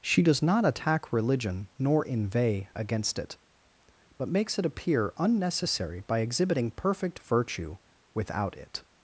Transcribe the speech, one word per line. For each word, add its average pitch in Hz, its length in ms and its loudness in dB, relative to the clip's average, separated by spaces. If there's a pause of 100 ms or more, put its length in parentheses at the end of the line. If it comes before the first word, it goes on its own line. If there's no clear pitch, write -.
She - 200 2
does 160 200 4
not 202 240 4
attack - 480 0
religion 113 640 0
nor 147 260 2
inveigh 107 720 0
against 107 460 -4
it, - 180 -10 (800)
but 135 120 -4
makes 208 280 0
it 180 80 -2
appear 139 520 0
unnecessary 175 880 -2
by 113 120 2
exhibiting 120 520 0
perfect - 480 -4
virtue 101 580 -2 (360)
without 104 440 -4
it." - 260 -14 (200)